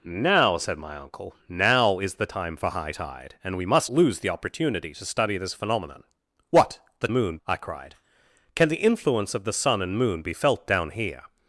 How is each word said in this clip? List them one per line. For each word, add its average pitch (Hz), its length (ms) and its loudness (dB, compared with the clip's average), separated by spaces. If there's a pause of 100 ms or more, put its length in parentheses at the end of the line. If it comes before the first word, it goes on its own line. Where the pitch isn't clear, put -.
"Now," 110 540 4
said 80 200 -4
my 76 200 -12
uncle, 82 380 -14 (120)
"now 101 520 4
is 95 160 -2
the 107 100 -2
time 85 320 -6
for 92 140 -2
high 78 200 -6
tide, 67 520 -10
and 92 120 -4
we 90 100 -4
must 120 260 2
lose 170 300 4
the 95 100 0
opportunity 92 640 -4
to - 100 -14
study 104 320 -2
this 90 160 -6
phenomenon." 101 520 -4 (460)
"What! - 300 4 (200)
the - 120 0
moon!" 101 360 0
I 90 100 0
cried. 71 380 -12 (600)
"Can 160 140 4
the 156 80 -2
influence 143 580 2
of 101 100 -4
the 107 80 -2
sun 113 280 0
and 92 160 -2
moon 101 260 0
be 82 100 -6
felt - 340 0
down 85 240 2
here?" 92 320 -8 (260)